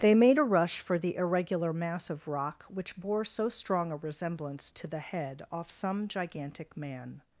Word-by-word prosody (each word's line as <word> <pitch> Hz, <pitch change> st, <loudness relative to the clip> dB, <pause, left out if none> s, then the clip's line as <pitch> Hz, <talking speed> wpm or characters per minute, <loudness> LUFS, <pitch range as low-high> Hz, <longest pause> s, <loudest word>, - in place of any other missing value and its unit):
They 215 Hz, 0 st, +10 dB
made 250 Hz, +5 st, +10 dB
a -, -, +8 dB
rush 175 Hz, -9 st, +4 dB
for 180 Hz, -, +1 dB
the 175 Hz, 0 st, -1 dB
irregular 180 Hz, -1 st, +2 dB
mass 170 Hz, +1 st, -3 dB
of 160 Hz, -1 st, -7 dB
rock 145 Hz, +1 st, -3 dB
which 190 Hz, -1 st, -7 dB
bore 205 Hz, +4 st, 0 dB
so 220 Hz, +1 st, -1 dB
strong 180 Hz, -7 st, 0 dB
a 150 Hz, -, -4 dB
resemblance 150 Hz, -1 st, -5 dB
to -, -, -7 dB
the 160 Hz, -, -5 dB
head 150 Hz, -4 st, -6 dB
off 170 Hz, 0 st, -6 dB
some 200 Hz, +1 st, -2 dB
gigantic 160 Hz, -5 st, -6 dB
man. 130 Hz, -2 st, -9 dB
170 Hz, 185 wpm, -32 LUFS, 150-190 Hz, -, They